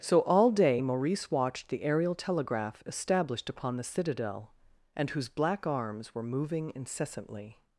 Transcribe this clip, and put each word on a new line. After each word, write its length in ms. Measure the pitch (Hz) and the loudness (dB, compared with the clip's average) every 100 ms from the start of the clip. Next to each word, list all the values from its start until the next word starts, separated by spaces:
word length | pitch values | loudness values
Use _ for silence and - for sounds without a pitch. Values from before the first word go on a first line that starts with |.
So 200 | - 175 | 6 4
all 280 | - 185 240 | 6 6 6
day 320 | 208 160 123 | 6 6 6
Maurice 500 | 131 127 143 196 - | 2 0 0 -2 0
watched 380 | 143 127 - - | 0 0 -2 -6
the 160 | 120 | -4
aerial 320 | 143 151 175 175 | 0 2 0 -2
telegraph 640 | - 175 131 113 107 - - | -2 -2 0 -2 -2 -8 -12
established 640 | - - 185 147 117 - | -10 0 0 2 -4 -6
upon 260 | - 131 123 | -6 -4 -4
the 80 | |
citadel, 720 | 120 - 170 123 110 98 110 _ _ _ _ - | -4 -2 -2 -2 -4 -6 -14 _ _ _ _ -6
and 140 | 143 | -4
whose 180 | 156 120 | -2 -6
black 400 | - 156 196 160 | 0 0 0 -2
arms 480 | 139 110 107 113 117 | -2 -2 -6 -8 -8
were 80 | |
moving 480 | 117 131 151 165 156 | -4 -4 -2 -4 -6
incessantly. 840 | 131 123 - 147 - - 107 107 - _ | -10 -10 -6 -6 -8 -12 -12 -14 -18 _